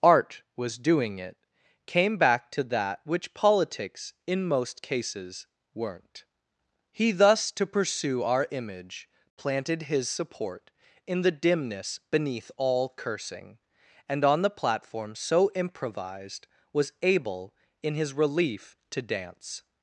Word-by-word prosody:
Art - - +7
was 120 -2 -4
doing 125 - +2
it 90 0 -11 0.5
came 190 +5 +3
back 120 -5 +5
to 145 - -1
that 100 -5 -2
which 170 +3 -3
politics 410 - +2
in 185 +1 -1
most 130 -6 -1
cases 95 -6 -5 0.3
weren't. - - -9 0.7
He 225 +1 +3
thus, 205 +2 +7
to 200 - 0
pursue 155 -11 0
our 130 +3 +2
image, 95 -9 -9 0.3
planted 140 +4 -2
his 145 -5 0
support - - -6 0.4
in 180 0 -1
the 185 0 +5
dimness 140 - 0
beneath 140 -7 -1
all 130 -1 +1
cursing, - - -8 0.5
and 140 +1 -2
on 145 +3 +6
the 205 - +4
platform 110 - -3
so 180 - +3
improvised 100 - -6 0.3
was 145 -1 +1
able, 120 - +1 0.3
in 150 -1 -2
his 155 -2 -2
relief, 150 - 0
to - - -3
dance. - - -7
140 Hz, 125 wpm, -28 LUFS, 120-175 Hz, 0.7 s, Art